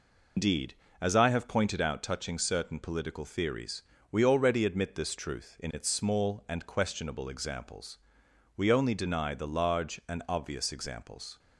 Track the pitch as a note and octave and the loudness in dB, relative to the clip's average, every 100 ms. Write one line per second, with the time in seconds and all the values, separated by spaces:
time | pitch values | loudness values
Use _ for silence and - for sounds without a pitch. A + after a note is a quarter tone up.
0 | _ _ _ F#2 G2+ E2 B1+ - _ - | _ _ _ 0 2 2 -2 -12 _ -4
1 | F2+ G#2 B2 B2 - A2+ G#2+ E2+ D#2+ C#2+ | 2 6 6 4 2 0 2 2 0 0
2 | - F2+ - E2+ - F2+ D#2+ D#2 - E2 | -4 -4 -4 -4 0 0 0 -6 -4 -4
3 | D#2 - D2 - D#2+ A#1 A#1 - _ _ | -4 -8 -8 -2 -2 -4 -8 -12 _ _
4 | _ G#2 B2 C3+ C3 A#2+ G#2 F#2 F#2+ - | _ 4 6 6 4 4 2 2 -2 -2
5 | D#2 - - B1+ - - D#2+ D2 - - | -4 -4 -6 -8 -10 -8 -8 -4 -4 0
6 | G#2 G#2 G2+ G#2 - E2+ - - F#2 - | 2 2 0 -2 -6 -6 -4 -2 -2 -2
7 | D#2 C2 C2+ C2 D#2 B1+ A#1+ G#1 - - | -8 -6 -8 -6 -6 -6 -10 -16 -16 -18
8 | _ _ _ _ _ - G2+ B2 C3+ G2+ | _ _ _ _ _ 0 4 6 4 2
9 | F2+ E2 D2+ C#2 D2+ D#2+ E2+ E2+ D#2+ - | 0 0 -2 -4 -2 2 4 2 0 -8
10 | - E2+ - F2 C#2+ C2+ - C2+ C#2 A#1 | -8 -8 -2 -4 -2 -6 -6 -6 -8 -10
11 | - G#1 - - _ | -14 -16 -16 -16 _